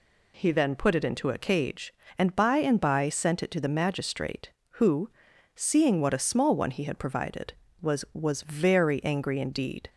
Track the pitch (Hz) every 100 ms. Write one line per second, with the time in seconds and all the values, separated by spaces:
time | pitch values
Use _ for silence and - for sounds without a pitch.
0 | _ _ _ - 185 156 139 135 214 170
1 | 135 120 143 113 - 185 131 - - _
2 | - - 185 185 220 285 277 220 151 139
3 | 143 - 175 180 - 160 135 151 180 180
4 | - - 78 - - _ _ - 220 143
5 | 214 _ _ _ _ - - 302 311 175
6 | 139 131 - 240 294 156 - 127 143 -
7 | 139 131 - - - - _ _ 160 147
8 | - 160 156 139 151 147 180 185 160 143
9 | - 143 139 135 135 131 131 - -